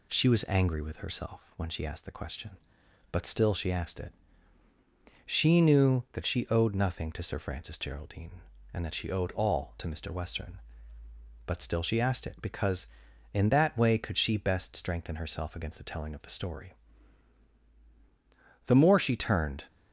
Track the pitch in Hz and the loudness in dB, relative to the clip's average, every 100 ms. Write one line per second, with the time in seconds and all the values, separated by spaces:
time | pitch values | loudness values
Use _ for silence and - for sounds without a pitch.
0 | _ - 127 113 - 95 92 78 76 - | _ 2 4 4 4 2 2 0 -4 -8
1 | - - 73 - _ - 82 - 78 78 | -6 -6 -6 -14 _ -8 -8 -4 -6 -8
2 | - - 85 - 104 92 _ _ _ _ | -12 -10 -10 -10 -12 -16 _ _ _ _
3 | _ 87 - - 107 98 92 90 85 - | _ -4 -2 2 2 2 0 -2 -4 -8
4 | - _ _ _ _ _ _ _ _ _ | -10 _ _ _ _ _ _ _ _ _
5 | - _ - - 156 170 160 143 135 127 | -20 _ -2 2 6 6 8 8 6 4
6 | - - - 123 - 113 113 98 95 - | -2 -6 -2 -2 2 2 2 2 -2 -2
7 | 80 - 82 69 - 69 - 76 69 71 | -8 -4 -6 -4 -6 -8 -8 -6 -6 -8
8 | - - 82 90 - - - 90 82 - | -10 -12 -14 -14 -20 -20 -10 -6 -4 -4
9 | - 95 90 - 107 76 67 - 87 78 | -4 -2 -2 0 2 0 -2 -8 -6 -6
10 | 80 87 87 - - 90 - - - - | -6 -6 -6 -6 -10 -14 -18 -20 -18 -18
11 | - - - - - 85 - 85 85 113 | -18 -18 -20 -14 -6 -4 0 0 0 0
12 | 123 127 - - - - 98 92 - - | 2 0 -6 -8 -8 0 0 0 -4 -14
13 | - - - 104 104 135 156 117 117 110 | -20 -20 -6 2 4 4 2 2 2 2
14 | - 90 - 107 98 92 - - - 85 | 0 -2 0 0 0 -2 -2 -4 -4 -4
15 | - 80 80 - 78 80 76 - - 82 | -6 -6 -6 -4 -6 -6 -10 -10 -10 -8
16 | 76 76 - - 95 82 90 - _ - | -8 -10 -6 -4 -4 -8 -14 -20 _ -20
17 | _ _ _ _ _ _ _ _ - _ | _ _ _ _ _ _ _ _ -20 _
18 | _ _ _ _ _ _ - 127 165 202 | _ _ _ _ _ _ 4 6 8 6
19 | - 120 - 92 78 69 - _ _ | 4 -2 2 2 2 -6 -12 _ _